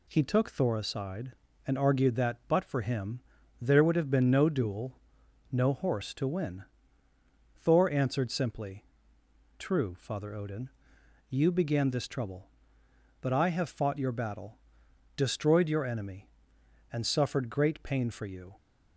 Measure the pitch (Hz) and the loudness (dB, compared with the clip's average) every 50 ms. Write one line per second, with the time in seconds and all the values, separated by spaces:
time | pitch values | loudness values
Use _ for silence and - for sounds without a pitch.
0 | _ _ - 165 139 - - 214 220 - - - 135 120 113 110 104 - - 113 | _ _ 0 0 0 4 2 0 0 0 -2 0 0 0 0 -2 -4 -6 -6 -6
1 | 101 98 95 104 127 135 - _ _ _ _ _ _ - 135 131 139 139 139 127 | -8 -8 -8 -8 -10 -12 -14 _ _ _ _ _ _ -4 -2 2 2 2 4 4
2 | 131 131 113 120 123 120 120 _ _ - 156 185 - - - 127 107 - 123 107 | 2 2 2 2 0 -2 -2 _ _ -2 -2 -2 -2 -2 -6 -4 -2 -2 -4 -4
3 | 95 101 120 123 _ _ _ _ - _ _ _ 117 120 139 143 156 165 165 170 | -4 -6 -8 -10 _ _ _ _ -20 _ _ _ 0 4 6 6 6 6 4 0
4 | 160 135 135 131 127 127 131 139 147 165 151 131 120 107 98 104 120 131 - _ | 0 2 2 4 4 6 6 6 4 4 2 0 -2 -2 -4 -6 -8 -10 -12 _
5 | _ _ _ _ _ _ _ _ _ - 127 123 127 135 139 - - 185 135 101 | _ _ _ _ _ _ _ _ _ -4 0 2 2 2 0 0 -2 -2 -2 -2
6 | - - - - 139 131 151 190 175 98 87 95 - _ _ _ _ _ _ _ | -4 -10 -6 -4 -4 -4 -2 -4 -6 -6 -8 -12 -16 _ _ _ _ _ _ _
7 | _ _ _ _ _ _ _ _ _ _ _ _ - 170 160 175 185 185 147 143 | _ _ _ _ _ _ _ _ _ _ _ _ 2 6 6 6 6 4 2 0
8 | 139 123 - 139 131 120 - - 135 117 - - 110 98 95 101 _ _ _ _ | 0 0 0 -2 -2 -2 -2 -2 -2 -2 -2 -6 -10 -10 -10 -14 _ _ _ _
9 | _ _ _ _ _ _ _ _ _ _ _ _ - - 190 170 117 92 90 - | _ _ _ _ _ _ _ _ _ _ _ _ -4 -2 0 0 0 0 -4 -10
10 | - - 110 101 101 104 104 107 101 98 98 107 127 131 _ _ _ - - - | -10 -8 -8 -8 -6 -8 -8 -8 -8 -8 -8 -8 -10 -10 _ _ _ -20 -20 -20
11 | _ - _ _ _ _ 127 135 147 180 175 180 170 143 147 147 139 135 123 123 | _ -20 _ _ _ _ 0 2 2 2 4 2 2 2 2 2 2 2 0 -2
12 | - - - 139 117 95 92 98 - _ _ _ _ _ _ _ _ _ _ _ | -6 -6 -6 -6 -6 -6 -8 -14 -16 _ _ _ _ _ _ _ _ _ _ _
13 | _ _ _ _ - 131 127 135 165 180 160 180 170 - - - 143 143 143 143 | _ _ _ _ -2 0 2 2 2 2 0 -2 -4 -4 -2 0 0 0 0 0
14 | 131 131 120 120 117 107 101 95 95 107 - _ _ _ _ _ _ _ _ _ | -4 -4 -2 -2 -4 -6 -6 -8 -12 -14 -16 _ _ _ _ _ _ _ _ _
15 | _ _ _ - 139 123 - - - 151 160 175 180 156 151 156 139 127 120 110 | _ _ _ -2 -2 -2 -2 0 4 4 6 6 4 2 0 -2 -2 -2 -4 -4
16 | 101 98 92 95 - _ _ _ _ _ _ _ _ _ _ _ _ _ - 120 | -6 -8 -10 -12 -16 _ _ _ _ _ _ _ _ _ _ _ _ _ -6 -4
17 | 110 - - 156 143 - - 139 127 117 - 139 147 156 156 - - - 147 131 | -4 -2 0 0 0 2 0 -2 -4 -2 0 0 0 0 0 -4 -6 -4 -2 0
18 | 123 117 - - 110 98 92 92 90 90 101 - _ _ _ _ _ _ _ | 0 -2 -4 -6 -10 -10 -10 -12 -14 -16 -20 -20 _ _ _ _ _ _ _